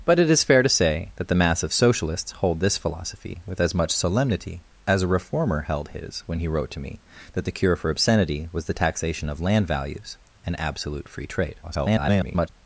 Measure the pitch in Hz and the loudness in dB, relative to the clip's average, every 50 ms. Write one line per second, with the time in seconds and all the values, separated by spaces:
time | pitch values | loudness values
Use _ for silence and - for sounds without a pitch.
0 | - - 170 170 170 156 160 147 - - 135 127 127 131 - - - 80 76 82 | 4 4 6 6 6 6 6 4 6 6 6 6 6 4 2 4 2 2 2 0
1 | 87 - - - 90 - 90 90 87 85 82 - - 80 - - 123 120 117 - | -6 -10 -8 -10 -2 2 4 4 6 4 4 0 -2 -4 2 4 4 4 4 2
2 | - 80 80 - - - - - - 92 82 80 90 101 - - - - 76 - | -2 -4 -4 -6 -8 -12 -6 -2 0 0 0 2 0 0 0 0 -2 -4 -4 -4
3 | 87 - - - - 92 90 85 - 92 92 - 104 98 - 87 82 - - - | -10 -10 -12 -12 -12 -12 -12 -12 -10 -10 -2 0 0 0 2 0 0 0 0 0
4 | - 87 92 117 139 135 98 - - 85 85 87 - - - - - - 98 98 | 0 0 2 2 2 0 0 -2 -4 -10 -12 -12 -16 -20 -20 -8 0 0 2 2
5 | 92 90 92 90 - - - 156 165 117 80 76 73 - 78 73 73 - - - | 2 2 0 0 0 -2 -2 -2 0 0 0 -2 0 -2 -4 -4 -4 -8 -10 -12
6 | - - - - - - 82 82 82 82 78 78 64 - - - 69 67 - - | -12 -10 -12 -12 -8 -6 -4 -4 -2 -2 -2 -2 -2 -4 -8 -10 -10 -10 -12 -14
7 | _ - - - - - - 95 - - - - - 92 87 - - 82 73 - | _ -20 -20 -20 -20 -8 -8 -6 -6 -4 -2 2 2 2 2 2 0 -2 0 0
8 | - - 113 107 92 73 76 73 80 82 - 85 78 - 82 - 90 80 - - | 2 2 4 4 2 2 -2 -6 -6 -6 -6 -6 -4 -4 -2 0 0 0 0 -2
9 | - 82 80 - 78 73 73 71 82 92 107 110 98 78 78 69 67 71 76 98 | -4 -4 -4 -4 -4 -6 -4 -4 0 2 2 2 2 0 -2 -4 -4 -6 -10 -10
10 | - - - - _ _ _ _ - 85 85 - 80 76 76 - - 76 73 71 | -12 -16 -18 -18 _ _ _ _ -8 -8 -6 -4 -4 -6 -6 -6 -8 -8 -8 -8
11 | 71 - - - - - - - 87 - - - - 82 80 - 71 - 107 110 | -10 -12 -12 -14 -12 -8 -4 -4 -4 -4 -6 -12 -14 -6 -4 -2 0 2 0 0
12 | - - 101 98 - - - 87 82 - - _ _ | 2 2 2 2 0 0 -2 -2 -2 -2 -6 _ _